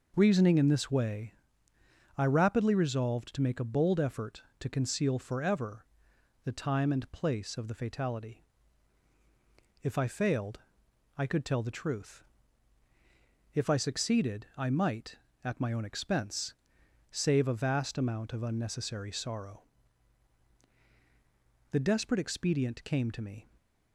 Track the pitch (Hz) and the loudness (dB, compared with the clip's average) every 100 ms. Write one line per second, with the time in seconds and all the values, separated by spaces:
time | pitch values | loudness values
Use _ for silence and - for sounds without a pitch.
0 | _ - 208 185 185 160 143 147 - 135 | _ 6 6 8 8 8 6 4 2 0
1 | 113 107 110 _ _ _ _ _ _ _ | 0 -4 -10 _ _ _ _ _ _ _
2 | _ - 139 147 190 233 214 202 156 131 | _ -2 2 4 4 4 4 4 2 2
3 | 123 120 - - 131 123 117 127 170 175 | 0 -2 -4 0 0 0 -2 2 2 2
4 | 139 - 110 - _ _ 127 - 127 - | 0 -2 -10 -10 _ _ -6 -2 -2 0
5 | 143 131 - 127 160 196 110 110 _ _ | 0 0 -4 -2 0 -2 -4 -8 _ _
6 | _ _ _ _ - 117 143 139 139 135 | _ _ _ _ -8 -6 -2 0 2 0
7 | 123 - 170 113 101 - 110 110 117 - | -4 -4 -2 -2 -4 -8 -8 -6 -6 -4
8 | 131 113 110 110 _ _ _ _ _ _ | -4 -4 -10 -18 _ _ _ _ _ _
9 | _ _ _ _ _ _ _ _ 143 143 | _ _ _ _ _ _ _ _ -4 -2
10 | 127 - 208 131 101 - _ _ _ _ | -4 0 0 0 -2 -12 _ _ _ _
11 | _ - 139 170 - 131 113 - 165 113 | _ -8 -2 -2 0 -2 -2 -6 -6 -6
12 | - - _ _ _ _ _ _ _ _ | -8 -20 _ _ _ _ _ _ _ _
13 | _ _ _ _ _ 147 139 143 - - | _ _ _ _ _ -2 0 0 0 -4
14 | - 233 139 104 - - 131 139 190 113 | 2 2 2 -4 -12 -6 0 2 0 -2
15 | - - _ _ 123 - 120 117 107 - | -10 -20 _ _ -6 -2 -2 -2 -4 -8
16 | - 180 104 - - _ _ _ _ _ | -2 -2 -2 -8 -10 _ _ _ _ _
17 | _ - - 139 131 117 131 139 139 - | _ -4 2 4 4 0 0 0 -2 -2
18 | 127 110 113 117 117 113 113 - - 107 | -2 -2 -6 -6 -4 -2 -4 -6 -6 -8
19 | 101 - 123 110 98 104 _ _ _ _ | -8 -8 -6 -8 -10 -16 _ _ _ _
20 | _ _ _ _ _ _ _ _ _ _ | _ _ _ _ _ _ _ _ _ _
21 | _ _ _ _ _ _ _ 147 135 220 | _ _ _ _ _ _ _ -2 0 0
22 | - 226 151 - 180 151 123 117 - 143 | 0 -2 -2 -2 0 0 -2 -6 -2 0
23 | 117 113 104 104 - _ _ _ _ | 0 -4 -10 -12 -20 _ _ _ _